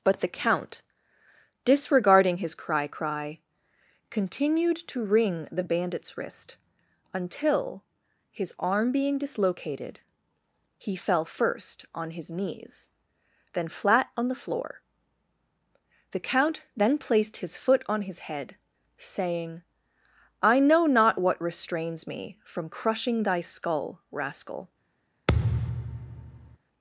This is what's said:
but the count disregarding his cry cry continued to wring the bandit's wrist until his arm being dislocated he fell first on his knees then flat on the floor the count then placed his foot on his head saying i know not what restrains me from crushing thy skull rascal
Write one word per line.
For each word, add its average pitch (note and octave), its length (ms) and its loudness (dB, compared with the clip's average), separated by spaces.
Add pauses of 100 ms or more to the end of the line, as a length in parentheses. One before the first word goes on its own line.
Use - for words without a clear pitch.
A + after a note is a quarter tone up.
but G3 180 2
the F#3+ 60 -2
count - 540 -2 (800)
disregarding G3 760 6
his F#3 180 -6
cry D3 320 -2
cry D3+ 520 -6 (680)
continued D#4 680 0 (120)
to A#3+ 180 -4
wring G3 460 2
the F3 120 -2
bandit's F3 540 -2
wrist - 420 -12 (540)
until F#3+ 720 -2 (480)
his F#3 260 -6
arm G#3 340 0
being C#4 260 0
dislocated F#3+ 840 -4 (760)
he F#3+ 180 -6
fell E3+ 300 2
first - 680 -4
on D#3+ 180 -8
his D#3+ 180 -10
knees - 580 -8 (640)
then E3 160 -4
flat A3 480 2
on A#3+ 140 -2
the B3+ 60 -4
floor - 460 -6 (1300)
the F3+ 80 -2
count D4 420 0 (140)
then A#3+ 220 4
placed A3 400 0
his - 200 -8
foot C4 300 4
on G#3 160 -2
his F#3 160 -10
head C#3+ 360 -10 (420)
saying E3+ 640 -6 (800)
i A#3 180 8
know D#4 260 8
not A3+ 340 6
what F3+ 220 2
restrains E3 680 -4
me - 360 -10
from D#3+ 260 -8
crushing A3+ 540 -2
thy F3+ 180 0
skull E3 600 -4 (100)
rascal - 580 -8 (2000)